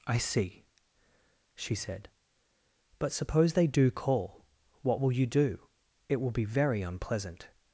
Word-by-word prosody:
"I 120 - +2
see," 110 -5 -1 0.9
she - - -4
said. - - -8 0.9
"But - - -2
suppose 160 +1 +3
they 175 -1 +5
do 135 -3 +5
call, 125 -9 -2 0.3
what - - +1
will 135 -1 +2
you 130 +1 +2
do? 140 +2 +1 0.4
It 135 -3 0
will 130 -2 -1
be 115 -1 -1
very 125 -1 +1
unpleasant." 90 0 -6
125 Hz, 140 wpm, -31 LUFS, 110-140 Hz, 0.9 s, they